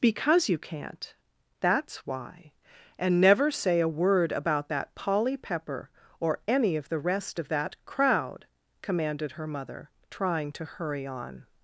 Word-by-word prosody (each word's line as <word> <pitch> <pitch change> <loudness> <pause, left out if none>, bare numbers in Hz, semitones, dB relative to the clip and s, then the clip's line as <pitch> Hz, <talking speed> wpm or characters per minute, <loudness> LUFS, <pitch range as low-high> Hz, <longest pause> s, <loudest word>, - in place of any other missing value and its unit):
"Because 280 +7 +5
you 175 - +3
can't, 155 -1 -10 0.5
that's - - +1
why. 145 +5 -9 0.5
And 180 -1 +3
never 205 +11 +8
say 180 -11 +2
a 165 - +3
word 170 +2 +3
about 150 -2 -1
that 145 -3 -3
Polly 220 +7 0
Pepper 160 - -6 0.3
or 165 -2 0
any 225 -7 +3
of 150 -2 -5
the 160 - -1
rest 180 +2 -2
of 155 - -5
that 150 -1 -2
crowd," 275 -1 +1 0.4
commanded 155 - -2
her 155 -1 -8
mother, 145 0 -8 0.2
trying 165 -6 -2
to 160 - -8
hurry 145 -4 -5
on. 120 - -9
165 Hz, 150 wpm, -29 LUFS, 150-195 Hz, 0.5 s, never